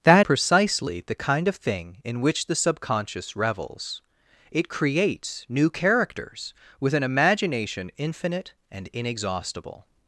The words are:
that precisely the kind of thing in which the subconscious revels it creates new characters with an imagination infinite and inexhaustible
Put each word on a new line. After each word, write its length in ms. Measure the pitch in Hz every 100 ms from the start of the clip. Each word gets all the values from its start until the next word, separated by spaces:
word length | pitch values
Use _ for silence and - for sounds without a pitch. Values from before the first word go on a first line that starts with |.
that 220 | - 180
precisely 840 | 208 143 - 175 208 - 127 87
the 100 | -
kind 320 | 110 - 143 185
of 100 | 190
thing 400 | - 95 85 92
in 160 | 117 120
which 260 | 135 165 -
the 80 |
subconscious 800 | 160 170 160 - 110 104 92 -
revels 640 | 101 110 98 - - - - _ _ _ _ _
it 200 | 156 170
creates 760 | - 147 147 196 90 - - -
new 200 | 127 160
characters 840 | - 180 240 208 - - - - _ - _
with 140 | 135
an 100 | 147
imagination 880 | 131 131 165 208 190 123 107 - 92 -
infinite 560 | 151 160 175 175 - _ _
and 160 | 98 95
inexhaustible 920 | 117 120 117 98 92 - - - - _ _